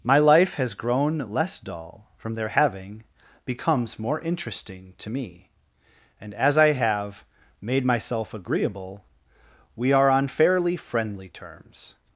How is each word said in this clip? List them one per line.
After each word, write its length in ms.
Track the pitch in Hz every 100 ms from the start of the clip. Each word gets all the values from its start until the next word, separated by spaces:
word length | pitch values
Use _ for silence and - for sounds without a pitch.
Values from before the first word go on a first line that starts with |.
My 140 | 113 143
life 380 | 151 160 185
has 180 | - 127
grown 460 | - 117 127 147 160 104
less 280 | 113 175 -
dull 480 | - 85 82 - - _
from 180 | 113
their 140 | 110 110
having 540 | 135 147 95 95 107 - _ _ _
becomes 540 | - 123 - 139 117 -
more 200 | 113 151
interesting 720 | 165 180 - - - 95 95 -
to 120 | -
me, 420 | 123 104 90 _ _ _ _ _ _ _ _
and 140 | 104
as 240 | 101 135 143
I 140 | 156
have 520 | 135 117 104 104 - _ _ _ _
"made 240 | 107 135 127
myself 480 | 120 - 117 110
agreeable," 680 | 107 92 160 151 98 95 98 _ _ _ _ _ _ _ -
we 160 | 127
are 180 | 139 135
on 180 | 135
fairly 520 | 139 - 165 185 175 175
friendly 520 | - 117 110 98 92
terms. 680 | - 87 78 - - - - _